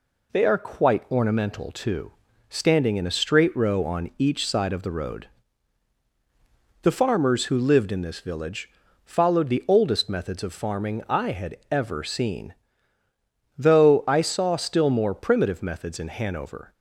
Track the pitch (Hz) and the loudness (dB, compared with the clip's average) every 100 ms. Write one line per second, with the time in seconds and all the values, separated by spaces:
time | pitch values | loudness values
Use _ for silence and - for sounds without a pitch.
0 | _ _ _ 185 214 214 - - 143 107 | _ _ _ 0 0 0 -6 0 2 2
1 | - 131 110 110 104 - - - 117 82 | -2 0 0 0 -2 -6 -12 -8 -6 -6
2 | - _ _ _ _ - 165 160 123 101 | -8 _ _ _ _ -2 2 2 2 0
3 | 90 - - 151 170 131 110 101 80 85 | -2 -4 2 4 2 0 0 0 -2 -4
4 | 87 - 139 143 - 110 95 92 92 82 | -6 -2 -2 -2 -2 -2 -2 -4 -4 -6
5 | 65 55 - _ _ _ _ _ _ _ | -6 -8 -14 _ _ _ _ _ _ _
6 | _ _ _ _ _ _ _ _ 175 - | _ _ _ _ _ _ _ _ 0 2
7 | 262 214 135 120 - 127 127 143 95 95 | 2 2 2 2 0 0 4 4 2 -4
8 | 85 - 90 80 78 98 - _ _ _ | -6 -8 -8 -6 -8 -10 -14 _ _ _
9 | _ - 175 170 147 123 - 202 185 104 | _ 0 2 2 2 0 4 4 4 0
10 | - 95 85 90 95 - 110 101 107 110 | -2 -4 -6 -8 -8 -6 -6 -4 -4 -6
11 | - 156 240 92 87 - _ 143 123 78 | -2 -2 -2 -6 -8 -10 _ -4 -2 -6
12 | - - 120 71 52 - _ _ _ _ | -8 -4 -4 -4 -12 -20 _ _ _ _
13 | _ _ _ _ _ - 147 160 151 143 | _ _ _ _ _ 0 6 8 8 6
14 | - 147 165 - 185 165 - 170 151 120 | 4 0 0 -2 -2 -2 -2 0 2 2
15 | 107 92 - 247 120 85 92 80 87 82 | 0 -2 0 2 2 -2 -6 -6 -8 -8
16 | 80 - 107 85 67 - - _ | -10 -6 -6 -6 -8 -14 -18 _